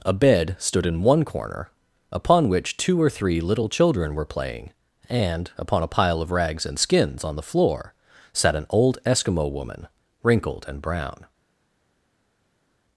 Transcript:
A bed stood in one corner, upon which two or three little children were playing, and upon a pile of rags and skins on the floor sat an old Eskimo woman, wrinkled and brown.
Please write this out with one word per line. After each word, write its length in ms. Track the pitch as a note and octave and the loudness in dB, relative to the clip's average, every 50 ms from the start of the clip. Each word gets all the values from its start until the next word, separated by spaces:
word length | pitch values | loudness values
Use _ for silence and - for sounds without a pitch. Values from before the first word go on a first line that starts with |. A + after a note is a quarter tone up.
| _ | _
A 100 | F#2+ F#2+ | -2 0
bed 420 | F#2+ C#3+ C#3 A#2 F2 E2 D#2+ F2+ | 4 6 6 6 4 2 -2 -4
stood 300 | - - - - F#2+ F2 | -6 -6 0 0 0 0
in 160 | F2 E2 E2 F#2 | 2 0 2 4
one 200 | A#2+ C#3+ E3 D3+ | 4 4 4 2
corner, 460 | - - C2+ A1 G#1 G1+ G1+ - _ _ _ _ _ _ _ _ _ | -2 -6 -8 -8 -8 -10 -12 -12 _ _ _ _ _ _ _ _ _
upon 380 | - G2 - - E3+ F3 D3+ G#2 | -8 -6 4 4 6 6 6 4
which 260 | F2+ F2 E2+ - - | 2 2 0 -2 -8
two 240 | - - - F#3 E3+ | -4 0 0 2 2
or 100 | D#3+ C#3+ | 2 0
three 300 | - - G#2+ F#2 E2+ E2 | 0 0 0 0 0 0
little 300 | E2 F2 A2 A#2+ A2 G#2+ | 0 0 0 0 -2 -4
children 460 | - - E3+ E3+ C#3 F#2 E2 - D2+ | 2 2 2 2 4 0 -2 -2 -4
were 100 | D#2 D2+ | -6 -6
playing, 460 | - - - C2+ C2 A#1+ A#1 A1 - _ _ _ _ _ _ _ | -6 -6 -6 -6 -6 -8 -10 -14 -16 _ _ _ _ _ _ _
and 440 | _ A#2+ A#2+ G#2+ F2 E2 E2 F2 - - - | _ -2 0 0 0 -2 -4 -6 -8 -10 -12
upon 240 | E2+ - - F2+ E2 | -4 -2 0 0 0
a 100 | D#2+ - | 0 0
pile 300 | - F#2+ F2 E2+ D#2+ E2 | 2 2 2 2 0 -2
of 80 | E2+ | -2
rags 340 | F2+ F2 E2+ D#2+ D#2 D#2 - | 0 0 0 -2 -2 -6 -8
and 140 | D2+ C#2+ - | -8 -4 -4
skins 440 | - - F3+ F3+ A#2+ D2 C2 C2 - | 0 2 2 2 2 0 -2 -6 -8
on 120 | D#2 D2 | -6 -6
the 80 | D#2 - | -8 -10
floor 500 | - - F3 F3+ A2+ D2 - - - _ _ _ _ _ - - _ _ | -4 0 2 2 2 0 -4 -10 -16 _ _ _ _ _ -20 -20 _ _
sat 220 | - - D#2+ D#2 | 0 2 2 2
an 100 | D#2 D2+ _ | 0 -4 _
old 260 | - G#2+ B2 C3 B2 - _ | 2 4 4 4 2 0 _
Eskimo 460 | A#2+ B2+ - - A2+ F2+ E2 D2 D2 | 0 0 0 0 0 0 0 0 -2
woman, 360 | C#2 C#2+ C2 A1+ - - - - _ _ _ _ _ _ - | -4 -6 -10 -10 -12 -14 -18 -20 _ _ _ _ _ _ 2
wrinkled 420 | A#2 A#2 G#2+ - D2+ - - - | 2 2 4 2 -4 -8 -8 -10
and 140 | - C2+ C#2+ | -12 -12 -8
brown. 460 | C2+ D#2 E2+ F2 C#2+ - - - - _ _ _ _ _ _ _ _ _ _ _ _ _ _ _ _ _ _ _ _ _ _ _ _ _ _ _ _ _ _ _ _ _ _ | -6 -4 -4 -4 -6 -8 -10 -14 -20 _ _ _ _ _ _ _ _ _ _ _ _ _ _ _ _ _ _ _ _ _ _ _ _ _ _ _ _ _ _ _ _ _ _